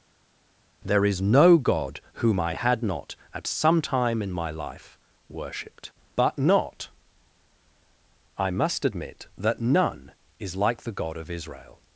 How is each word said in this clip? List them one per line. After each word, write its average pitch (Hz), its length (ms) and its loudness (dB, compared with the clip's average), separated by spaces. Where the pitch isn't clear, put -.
There 101 200 4
is 98 160 2
no 143 360 6
god 80 440 0
whom 107 240 0
I 85 160 -2
had 117 280 0
not, 87 320 -4
at - 140 -8
some 165 340 2
time 120 400 0
in 98 100 -4
my 85 200 -2
life, 76 460 -10
worshipped, - 600 -10
but 127 220 2
not 143 520 0
I 95 80 0
must 131 360 -2
admit 85 420 -4
that 107 240 -2
none 113 520 0
is 92 160 -8
like 107 260 0
the 117 100 -6
God 80 240 -4
of 82 140 -8
Israel. 69 480 -10